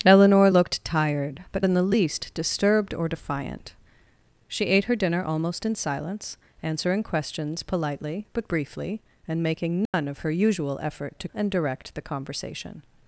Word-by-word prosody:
Eleanor 195 +1 +10
looked 180 -2 +4
tired, 145 -1 -1
but 195 0 0
in 190 - +4
the 180 0 +4
least 190 -4 +1
disturbed 200 +5 +2
or 165 0 -2
defiant. 145 -4 -7 0.7
She - - -2
ate 195 +2 +5
her 245 +2 +1
dinner 180 -4 +1
almost 165 +3 -3
in 220 0 0
silence, 165 +3 -5 0.3
answering 175 +5 0
questions 155 -3 -4
politely 155 +3 -4
but 230 -2 -4
briefly 170 +6 -4 0.3
and 160 0 -2
making 170 +3 -1
none 185 -9 -1
of 140 - -8
her 160 - -3
usual 165 -6 +1
effort 145 -2 -6
to 180 - -6
and 205 -1 -1
direct 150 -9 -3
the 150 - -8
conversation. 140 -2 -8
170 Hz, 155 wpm, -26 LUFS, 150-195 Hz, 0.7 s, Eleanor